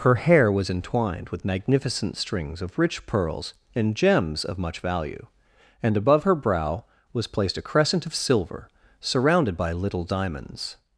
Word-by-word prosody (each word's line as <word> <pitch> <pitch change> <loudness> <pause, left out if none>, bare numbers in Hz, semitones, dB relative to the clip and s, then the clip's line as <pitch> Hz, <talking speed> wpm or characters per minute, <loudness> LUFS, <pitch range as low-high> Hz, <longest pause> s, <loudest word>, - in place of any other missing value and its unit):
Her 125 -1 +6
hair 150 -5 +6
was 100 -1 0
entwined 105 +5 -3
with 90 +2 -8
magnificent 115 +7 -1
strings 80 +4 -5
of 90 - -8
rich 170 0 0
pearls 90 -8 -3 0.2
and 110 -2 0
gems 95 - +3
of 95 - -7
much 85 -4 -5
value, 90 -4 -5 0.6
and 110 -2 +2
above 140 +9 +5
her 190 +1 +4
brow 95 - -1 0.3
was - - -3
placed 100 -4 -2
a - - -5
crescent 155 +2 +2
of 160 - -6
silver, 110 - 0 0.3
surrounded 145 - +3
by 85 -1 -2
little 90 0 -3
diamonds. 95 -5 -5
100 Hz, 160 wpm, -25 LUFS, 90-140 Hz, 0.6 s, Her